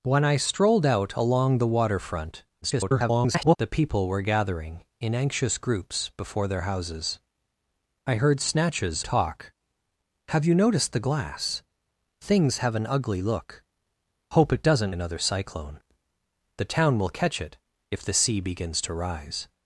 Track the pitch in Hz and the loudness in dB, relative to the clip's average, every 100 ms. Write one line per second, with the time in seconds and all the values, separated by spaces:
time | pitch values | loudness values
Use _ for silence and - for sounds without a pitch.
0 | 127 139 147 143 - - 208 226 147 104 | 2 2 4 2 0 2 4 6 4 2
1 | 98 - 117 127 131 127 117 117 113 98 | 2 0 2 4 4 4 4 2 2 0
2 | - 85 80 - _ _ - 127 98 131 | -2 -6 -6 -12 _ _ -4 -2 0 2
3 | 117 117 123 - 156 165 110 - 151 104 | 2 2 2 2 2 2 2 0 0 0
4 | 92 98 98 107 98 85 80 85 _ _ | 0 -2 0 0 0 -4 -8 -14 _ _
5 | 113 117 135 - 120 - - 107 - - | -4 -2 -2 -2 -2 -2 -2 -4 -4 -8
6 | - - 101 107 101 92 92 95 85 80 | -8 -10 -6 -4 -2 -2 -2 -4 -6 -8
7 | - - _ _ _ _ _ _ _ _ | -8 -10 _ _ _ _ _ _ _ _
8 | - 113 147 139 - - 170 - 92 78 | -4 0 2 2 0 0 0 -2 -4 -4
9 | - 120 82 - - _ _ _ _ _ | -2 0 0 -6 -20 _ _ _ _ _
10 | _ _ - 160 160 170 175 - - 117 | _ _ -2 0 4 4 4 2 -2 -2
11 | 120 151 80 - - - _ _ _ _ | -2 -2 -4 -8 -8 -8 _ _ _ _
12 | _ _ - 202 147 - 123 110 110 135 | _ _ 2 4 4 2 -2 -2 -2 -2
13 | 123 92 98 104 - - _ _ _ _ | -2 -2 0 -2 -6 -20 _ _ _ _
14 | _ _ _ - 147 131 156 143 101 87 | _ _ _ 4 4 2 2 2 0 -4
15 | 87 82 - 95 98 80 71 73 _ _ | -6 -4 -2 -2 -4 -10 -10 -14 _ _
16 | _ _ _ _ _ - - - 160 117 | _ _ _ _ _ -8 -4 0 2 2
17 | 92 - 175 - 78 - _ _ _ 101 | -2 -2 -4 -2 -10 -12 _ _ _ -8
18 | - - - 104 92 87 85 82 - 82 | -2 0 0 -2 -4 -6 -6 -6 -6 -4
19 | 90 80 71 - - _ | -4 -6 -8 -12 -12 _